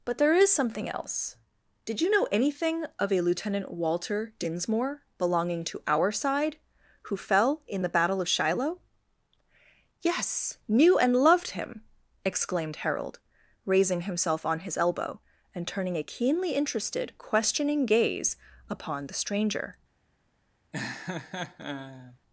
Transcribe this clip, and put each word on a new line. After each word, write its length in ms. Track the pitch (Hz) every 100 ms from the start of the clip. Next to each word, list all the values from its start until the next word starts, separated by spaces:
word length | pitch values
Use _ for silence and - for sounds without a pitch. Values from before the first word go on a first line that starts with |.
"But 140 | - 233
there 160 | 294
is 180 | 339 392
something 380 | - 240 220 -
else. 480 | - - - - - _ _ _ _
Did 160 | - 220
you 80 | 359
know 180 | 415 -
anything 540 | 214 277 - 320 330 320 -
of 140 | 196
a 100 | 190
Lieutenant 500 | 175 175 214 196 -
Walter 640 | 170 165 170 - 208 220 _
Dinsmore, 640 | 165 175 202 220 262 285 _ _
belonging 460 | 180 175 175 170
to 180 | 170 - -
our 240 | 151 190
side, 460 | 208 277 277 311 302 _ _ _ _
who 140 | - 196
fell 460 | - 196 240 311 -
in 160 | 196
the 80 | 180
battle 320 | 170 175 190
of 60 | 170
Shiloh?" 520 | - 160 202 285 359 _ _ _ _ _ _ _ _ _ _ _ _
"Yes; 580 | 339 285 - - - - -
knew 320 | 220 330 359
and 160 | 247 247
loved 360 | 294 349 -
him!" 320 | 185 - 214 - _ _ _
exclaimed 540 | 196 - - 175 156 151
Harold, 400 | 165 - - - _ _ _ _ -
raising 360 | 190 185 175
himself 440 | 180 175 180 160 156
on 140 | 160
his 180 | 185 -
elbow, 420 | 175 - - - _ _ _ 180
and 100 | 175
turning 300 | - 185 170
a 80 |
keenly 520 | - - 240 330 370
interested, 640 | 285 294 214 - - - -
questioning 680 | - 214 214 - 294 294 247
gaze 500 | 226 180 90 - - - - -
upon 380 | - - 143 143
the 80 |
stranger. 640 | - - 208 214 - - - _ _ _ _ _ _ _ _ _ 147 120 127 - 170 - 185 170 - - 139 135 131 127 123 _